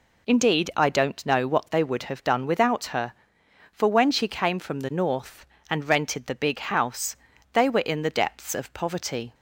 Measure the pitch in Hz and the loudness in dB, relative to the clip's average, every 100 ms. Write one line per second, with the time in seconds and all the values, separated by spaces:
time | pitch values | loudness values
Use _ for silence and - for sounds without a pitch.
0 | _ _ - 240 240 160 - - 147 139 | _ _ 0 4 4 4 0 2 2 4
1 | 139 - 143 131 127 156 - 160 147 123 | 0 -2 0 0 2 0 0 -2 0 -2
2 | - 135 - 123 135 170 240 240 - 127 | -4 -4 0 0 0 0 2 0 -4 -6
3 | 120 _ _ _ _ _ - _ 214 214 | -6 _ _ _ _ _ -20 _ 2 4
4 | 269 - 220 - 180 180 - 143 135 156 | 4 2 -4 -2 -2 -2 -6 -6 -4 -2
5 | 175 131 - - - _ - 156 143 147 | 0 -2 -6 -20 -20 _ -4 -2 2 0
6 | 151 135 123 127 147 - - 185 123 - | 0 -6 -8 -2 -2 -2 -2 -2 -2 -4
7 | - - _ _ _ 233 269 226 - 151 | -10 -10 _ _ _ 2 4 2 0 -2
8 | 156 - 95 - - - - - 170 175 | -2 0 -2 -4 -8 -8 -8 -8 -6 -6
9 | - 127 117 _ | -6 -8 -8 _